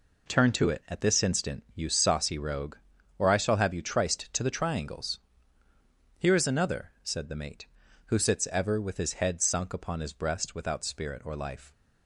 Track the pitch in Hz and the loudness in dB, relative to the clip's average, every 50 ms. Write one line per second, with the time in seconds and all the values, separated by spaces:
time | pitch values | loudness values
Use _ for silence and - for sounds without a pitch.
0 | _ _ _ _ _ - - 131 127 123 110 - - 87 76 - _ - 92 - | _ _ _ _ _ 0 4 6 6 6 6 4 2 2 2 -2 _ -10 -6 0
1 | - 107 - - - 95 85 - - 85 69 - _ - - - 80 78 - - | 2 2 4 4 2 2 0 0 -2 -4 -8 -8 _ -14 -8 -6 -4 -2 0 2
2 | - 98 82 78 - - 82 76 71 76 73 69 71 76 - - _ _ _ _ | 4 4 4 2 0 -2 -4 -4 -4 -4 -4 -4 -6 -8 -10 -16 _ _ _ _
3 | _ _ _ - 101 95 101 104 - - 113 101 104 95 90 85 80 - - 123 | _ _ _ 2 4 6 6 6 4 2 4 4 4 2 0 -4 -8 -2 0 0
4 | 98 85 - - - - - - 120 131 - - 165 165 156 95 73 65 62 - | 0 0 -2 -6 -6 -8 -6 -2 -2 -2 -2 0 -2 -2 -2 -2 -4 -6 -8 -10
5 | - - - - _ _ _ _ _ _ _ _ _ _ _ _ _ _ _ _ | -8 -8 -10 -10 _ _ _ _ _ _ _ _ _ _ _ _ _ _ _ _
6 | _ _ _ _ - 175 190 175 - 139 131 143 180 - 76 - - - _ _ | _ _ _ _ 4 4 4 4 4 2 2 2 2 0 -2 -4 -6 -12 _ _
7 | _ - - 85 76 76 78 76 73 71 - - - _ _ - - - - - | _ -6 -6 -6 -4 -4 -6 -6 -6 -8 -10 -14 -20 _ _ -20 -20 -20 -20 -20
8 | _ - 117 107 - 147 - - - - - 95 95 104 107 107 104 95 92 - | _ 0 0 2 4 2 2 2 0 -2 0 0 0 2 0 0 -2 -4 -4 -2
9 | 87 78 - - - 92 87 85 - - - 87 92 - - 90 - - 85 80 | -4 -4 -2 0 0 0 0 0 0 0 0 0 -2 -4 -6 -8 -6 -6 -4 -4
10 | 78 71 - _ 82 78 82 - - - - 85 - 82 76 67 - - - - | -4 -6 -6 _ -2 -2 -2 -2 -6 -8 -8 -6 -4 -4 -4 -4 -6 -8 -6 -6
11 | 80 73 69 - - 76 78 71 71 71 67 - - - _ _ _ _ _ _ | -6 -6 -6 -8 -8 -8 -6 -6 -6 -6 -8 -10 -16 -20 _ _ _ _ _ _
12 | _ | _